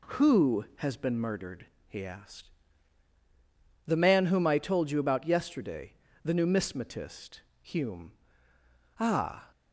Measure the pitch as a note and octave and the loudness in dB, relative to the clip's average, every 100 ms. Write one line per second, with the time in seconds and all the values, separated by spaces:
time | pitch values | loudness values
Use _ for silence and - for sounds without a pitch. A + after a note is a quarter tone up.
0 | - - D4 A3+ C#3 G#2+ - - D3 A#2 | -12 2 6 6 6 2 -4 -4 -4 -2
1 | C3 A#2 A2+ G#2 F#2 F2+ - _ _ G#2 | -2 -2 -2 -4 -8 -14 -18 _ _ -10
2 | F#2+ F#2+ G2+ - - _ _ _ _ _ | -8 -12 -16 -20 -20 _ _ _ _ _
3 | _ _ _ _ _ _ _ _ - D#3+ | _ _ _ _ _ _ _ _ -4 2
4 | F3 F#3+ F#3 F#3+ E3 D3 E3 F#3 D3+ D3 | 4 4 4 2 4 2 2 0 2 0
5 | C#3 C3 D#3+ E3+ - - G2 D#2+ C2+ _ | 0 0 2 0 0 -10 -8 -10 -12 _
6 | _ _ D#3 E3+ E3+ F#3+ - - A2+ A2+ | _ _ -2 0 2 2 0 -6 -8 -8
7 | D2 - - - _ _ - E3+ B2 F2 | -10 -14 -20 -20 _ _ -8 -4 -4 -8
8 | E2+ _ _ _ _ _ _ _ _ - | -14 _ _ _ _ _ _ _ _ -4
9 | A3+ E3 E2+ - - _ _ | -2 0 -2 -6 -18 _ _